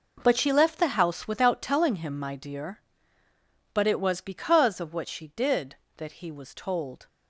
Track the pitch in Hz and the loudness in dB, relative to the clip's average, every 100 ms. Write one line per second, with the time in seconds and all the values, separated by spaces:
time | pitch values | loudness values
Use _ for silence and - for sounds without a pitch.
0 | _ - 247 240 285 277 330 - 208 143 | _ 2 2 4 2 4 4 2 -2 2
1 | 175 170 - 214 247 - - 285 330 185 | 0 0 -8 2 2 2 -2 0 0 -2
2 | 160 143 139 139 147 143 156 208 _ _ | -4 -6 -6 -8 -8 -8 -8 -12 _ _
3 | _ _ _ _ _ _ _ - 208 170 | _ _ _ _ _ _ _ 0 2 2
4 | 190 180 - 185 - 330 247 190 160 165 | 0 -2 -8 -10 4 4 4 0 -6 -6
5 | - - 151 - 269 233 135 - _ - | -6 -10 -12 -4 0 0 -4 -16 _ -12
6 | 151 - 170 147 135 - - 180 135 127 | -12 -10 -12 -12 -14 -12 -4 -4 -4 -10
7 | - _ | -20 _